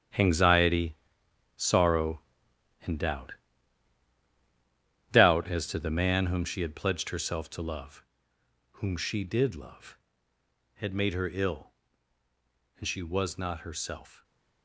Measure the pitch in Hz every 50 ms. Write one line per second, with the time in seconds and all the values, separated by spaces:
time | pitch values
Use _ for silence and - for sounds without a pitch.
0 | _ _ - - 101 92 82 80 92 87 87 87 87 85 87 85 85 82 - _
1 | _ _ _ _ _ _ _ _ _ _ _ - - - - 95 87 85 82 82
2 | 80 80 80 - _ _ _ _ _ _ _ _ _ _ _ _ - - 82 73
3 | 82 78 73 67 - - - _ _ _ _ _ _ _ _ _ _ _ _ _
4 | _ _ _ _ _ _ _ _ _ _ _ _ _ _ _ _ _ _ _ _
5 | _ _ 107 117 101 90 82 85 - - 90 82 80 - - 85 82 82 78 82
6 | 90 92 92 95 95 87 90 90 85 - - 95 87 80 78 - - 98 92 82
7 | - - - 82 - - 92 82 80 - - - 85 80 78 73 69 71 - -
8 | _ _ _ _ _ _ _ _ _ _ _ _ _ _ _ - - 98 90 82
9 | - - - 107 98 92 - 117 135 127 90 76 65 58 - - - - - _
10 | _ _ _ _ _ _ _ _ _ _ _ _ _ _ _ - 113 101 95 98
11 | 101 101 87 90 92 87 90 95 98 92 82 69 - - _ _ _ _ _ _
12 | _ _ _ _ _ _ _ _ _ _ _ _ _ _ _ _ 107 - - 95
13 | 90 80 87 98 98 90 - - 92 90 85 80 - 85 80 - - - 78 -
14 | - - - - _ _ _ _ _ _ _ _